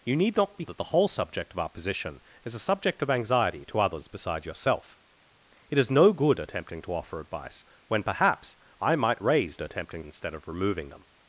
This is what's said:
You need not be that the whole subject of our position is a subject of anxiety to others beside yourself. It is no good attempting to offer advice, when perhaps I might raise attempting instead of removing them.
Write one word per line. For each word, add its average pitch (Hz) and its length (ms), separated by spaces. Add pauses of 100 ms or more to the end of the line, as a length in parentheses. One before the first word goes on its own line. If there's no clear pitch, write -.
You 127 120
need 196 200
not 202 220
be 165 100
that 87 100
the - 80
whole 185 240
subject - 440
of 87 60
our 82 120
position 85 500 (240)
is 117 100
a 117 40
subject 196 420
of 139 80
anxiety 117 580
to - 120
others 82 300
beside 82 360
yourself. - 560 (720)
It 143 80
is 127 120
no 160 220
good 143 260
attempting 82 440
to - 100
offer 82 260
advice, 76 460 (240)
when 107 140
perhaps - 540 (240)
I 131 160
might 120 260
raise 113 380
attempting 80 440
instead 78 320
of 76 120
removing 82 420
them. - 160 (240)